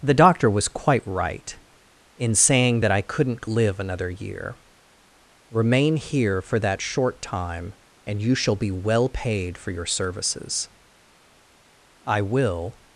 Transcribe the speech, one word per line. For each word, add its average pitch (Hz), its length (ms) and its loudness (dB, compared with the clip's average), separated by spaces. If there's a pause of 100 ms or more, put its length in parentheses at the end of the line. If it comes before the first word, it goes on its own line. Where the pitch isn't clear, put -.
The 139 120 4
doctor 160 340 6
was 104 180 2
quite - 380 0
right 92 500 -6 (600)
in 120 160 0
saying 123 480 4
that 104 120 2
I 101 100 2
couldn't 120 480 -4
live 110 320 0
another 92 320 -4
year. 98 460 -10 (920)
Remain 127 480 4
here 107 460 0
for - 160 -2
that 98 240 0
short - 400 -2
time, 87 500 -6 (320)
and 104 160 -6
you 120 140 2
shall 117 220 0
be 101 140 -4
well 110 380 0
paid 95 480 -4
for - 140 -10
your 87 160 -6
services. - 840 -6 (1400)
I 107 160 0
will 98 560 -2 (180)